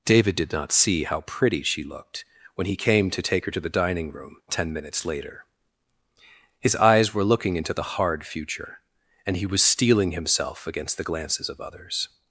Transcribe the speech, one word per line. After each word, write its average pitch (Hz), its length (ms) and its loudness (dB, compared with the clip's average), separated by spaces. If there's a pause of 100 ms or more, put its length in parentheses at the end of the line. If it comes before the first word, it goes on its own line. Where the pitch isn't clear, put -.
David 104 300 6
did 82 160 -2
not 76 200 -4
see 85 320 2
how 78 180 -4
pretty 101 420 0
she - 200 -4
looked - 420 -14 (300)
when 92 120 -2
he 98 80 -2
came 107 360 4
to - 100 -6
take - 240 -2
her 101 60 -4
to - 80 -4
the 82 100 -6
dining 87 420 -2
room 71 260 -16 (120)
ten 82 240 -2
minutes 76 320 -6
later. - 400 -8 (1120)
His 123 160 2
eyes 110 380 6
were 104 100 0
looking 104 320 2
into 80 180 -2
the 82 100 -4
hard 82 420 -2
future, - 540 -10 (460)
and 95 120 -2
he 95 80 -2
was 95 180 0
steeling 107 480 4
himself 76 560 -4
against - 300 -6
the 85 60 -6
glances 80 460 -4
of - 100 -12
others. - 500 -8 (220)